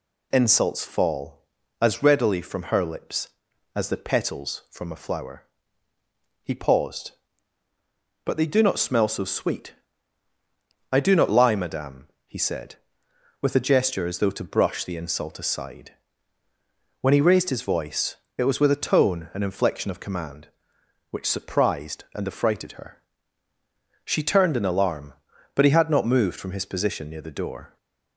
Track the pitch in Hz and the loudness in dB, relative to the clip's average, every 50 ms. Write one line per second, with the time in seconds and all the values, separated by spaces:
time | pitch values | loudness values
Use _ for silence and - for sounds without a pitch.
0 | _ _ _ _ _ _ - 131 123 113 - - 104 87 - - - - - - | _ _ _ _ _ _ 2 4 4 4 4 4 2 0 0 -6 -12 -6 0 2
1 | 92 82 78 69 69 76 - _ _ _ _ _ _ _ _ _ 117 117 - - | 2 2 0 -4 -8 -10 -14 _ _ _ _ _ _ _ _ _ 2 2 2 4
2 | 139 147 147 127 123 107 98 87 85 - - 92 90 - 113 101 90 82 80 - | 4 4 4 6 4 0 0 0 -4 -6 -8 -8 -4 0 0 0 0 0 -6 -10
3 | - _ - - - _ _ _ _ _ _ _ _ _ _ 104 98 - - - | -12 _ -10 -10 -10 _ _ _ _ _ _ _ _ _ _ -4 -2 -2 -4 -6
4 | - - - 120 - - 85 71 71 71 - - _ _ - - 87 85 80 - | -2 0 0 0 0 -2 -8 -8 -8 -10 -12 -12 _ _ -12 -10 -8 -8 -8 -10
5 | - - 90 78 69 65 69 - _ _ _ _ _ _ _ _ _ _ _ _ | -6 -6 -6 -4 -6 -10 -12 -16 _ _ _ _ _ _ _ _ _ _ _ _
6 | _ _ _ _ _ _ _ _ _ - 120 - - - 127 87 73 71 - - | _ _ _ _ _ _ _ _ _ -6 -6 -2 2 2 2 2 2 -4 -8 -12
7 | - - _ _ _ _ _ _ _ _ _ _ _ _ _ _ _ _ _ _ | -14 -14 _ _ _ _ _ _ _ _ _ _ _ _ _ _ _ _ _ _
8 | _ _ _ _ _ - - 160 160 151 151 214 220 196 - - - - 127 117 | _ _ _ _ _ -6 -2 -2 -2 2 2 4 4 4 2 0 -2 0 2 2
9 | 110 107 - - 95 - - - - - 123 - - - - _ _ _ _ _ | 2 2 0 -4 -4 -4 -6 -4 -4 -4 -4 -4 -8 -18 -20 _ _ _ _ _
10 | _ _ _ _ _ _ _ _ _ _ _ _ _ _ _ _ _ _ - 139 | _ _ _ _ _ _ _ _ _ _ _ _ _ _ _ _ _ _ 0 2
11 | 135 190 196 175 135 - 101 120 127 120 110 101 92 82 87 78 76 73 67 65 | 4 4 4 4 4 4 6 6 6 6 4 0 -2 -4 -4 -6 -8 -8 -12 -16
12 | 69 _ _ _ _ _ - 92 - - 85 65 58 - - _ _ _ _ _ | -20 _ _ _ _ _ -8 -6 -4 -4 -4 -6 -8 -12 -18 _ _ _ _ _
13 | _ _ _ _ _ _ _ _ - 127 - 131 117 - 139 131 123 - - 95 | _ _ _ _ _ _ _ _ -4 0 0 0 2 4 2 2 2 0 -4 -2
14 | 87 87 87 - 104 98 - - 95 - - 110 98 87 - - - - 87 82 | -4 -4 -2 0 0 0 0 -2 -12 -2 2 2 2 2 0 -6 -8 -6 -6 -6
15 | 85 85 - - 90 80 - - 85 - - - 69 67 64 71 71 - _ _ | -6 -6 -6 -6 -6 -8 -8 -8 -6 -6 -6 -6 -8 -10 -12 -16 -18 -20 _ _
16 | _ _ _ _ _ _ _ _ _ _ _ _ _ _ _ _ _ _ _ _ | _ _ _ _ _ _ _ _ _ _ _ _ _ _ _ _ _ _ _ _
17 | - 135 143 143 143 170 185 185 185 - 135 113 - - 92 82 76 76 - - | 2 4 4 6 6 6 4 4 2 0 -4 -6 -2 -2 -2 -2 -2 -4 -6 -6
18 | - - - _ _ _ _ - 123 135 127 - 147 139 143 139 - - - 175 | -6 -6 -8 _ _ _ _ -2 0 0 2 2 2 2 2 0 0 2 4 4
19 | 135 101 90 85 82 82 - 98 104 98 - - 123 113 - - - 101 87 - | 4 4 0 -4 -8 -8 -6 -4 -4 -4 -2 2 2 2 2 0 -8 -8 -8 -8
20 | - 104 95 90 82 73 69 73 71 _ _ _ _ _ _ _ _ _ _ _ | -8 -6 -6 -6 -6 -8 -12 -16 -20 _ _ _ _ _ _ _ _ _ _ _
21 | _ _ - - - - - - _ - - 147 131 110 85 73 76 78 - - | _ _ -10 -6 -4 -4 -6 -6 _ -2 0 2 2 2 2 -2 -6 -10 -12 -14
22 | - _ _ 104 101 98 - - - 110 107 101 - - - - - - - _ | -16 _ _ -6 -6 -6 -4 0 0 0 0 -2 -8 -14 -14 -16 -16 -18 -18 _
23 | _ _ _ _ _ _ _ _ _ _ _ _ _ _ _ _ _ _ _ _ | _ _ _ _ _ _ _ _ _ _ _ _ _ _ _ _ _ _ _ _
24 | _ - - 156 147 - - 196 190 170 143 120 101 92 90 95 98 92 80 73 | _ -4 -4 -2 -2 2 2 4 4 4 0 0 0 0 2 2 2 0 0 -6
25 | 73 71 - _ _ _ _ _ _ _ _ - 139 143 139 165 156 156 156 135 | -10 -16 -18 _ _ _ _ _ _ _ _ 4 4 6 6 4 4 4 0 0
26 | 98 113 123 131 110 90 - - - 92 90 98 - _ - 90 98 101 - - | 2 2 2 4 2 2 -2 -4 -8 -6 -6 -6 -6 _ -4 -2 -2 -2 -2 -4
27 | 76 76 78 78 73 80 73 - 92 76 67 62 71 - _ _ _ _ _ _ | -10 -8 -10 -10 -10 -10 -6 -6 -6 -6 -6 -12 -14 -18 _ _ _ _ _ _
28 | _ _ _ | _ _ _